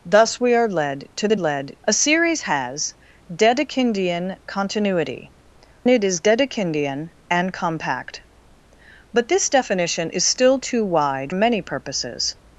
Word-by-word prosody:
Thus 210 +5 +4
we 245 -1 +3
are 235 0 +3
led 145 -8 -4
to 210 - 0
the 220 +1 +3
led: 145 -7 -3
A 215 - +1
series 320 +7 +4
has" 140 0 -3 0.4
Dedekindian 215 - +1
continuity" 195 - -3 0.6
it 250 -4 +5
is 185 -3 +1
Dedekindian 165 - 0 0.2
and 175 +1 0
compact. 165 -4 -5 0.9
But 240 0 +1
this 385 +2 +3
definition 180 - 0
is 185 -1 +1
still 260 +1 +4
too 240 -3 -2
wide 145 -6 -1
many 215 +3 +1
purposes. 140 -3 -4
190 Hz, 125 wpm, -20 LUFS, 160-235 Hz, 0.9 s, it